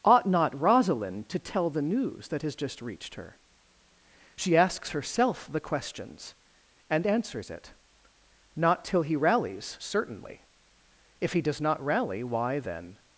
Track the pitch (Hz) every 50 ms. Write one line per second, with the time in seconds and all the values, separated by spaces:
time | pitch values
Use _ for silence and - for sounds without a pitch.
0 | - 202 240 240 - 202 180 170 156 147 - 139 151 185 226 254 233 180 151 117
1 | 104 92 92 104 - - - 170 - - - 196 175 165 143 156 143 151 196 262
2 | 262 156 - 117 113 - 165 143 151 151 131 - 147 131 - - 120 120 95 -
3 | - - - 104 90 85 - _ _ _ _ _ _ _ _ _ _ _ _ _
4 | _ _ _ _ - - _ - - 185 165 160 180 185 - - - - - 147
5 | 131 - - - 247 254 190 - - - 143 156 - - 160 135 - - - -
6 | 98 - - - - - - _ _ _ _ _ _ _ _ _ _ _ 160 156
7 | 175 208 202 240 220 - - 113 95 - 85 - - - - _ _ _ _ _
8 | _ _ _ _ _ _ _ _ _ _ _ 156 165 165 175 - - - - 180
9 | 156 143 160 147 147 165 220 247 151 95 98 98 - - - - - - - 208
10 | - - 113 90 - - - - _ _ _ _ _ _ _ _ _ _ _ _
11 | _ _ _ _ 185 - - 175 143 151 143 - 151 151 156 - 135 143 160 226
12 | 247 131 95 104 123 123 117 113 117 123 135 147 123 92 85 82 87 87 95 _
13 | _ _ _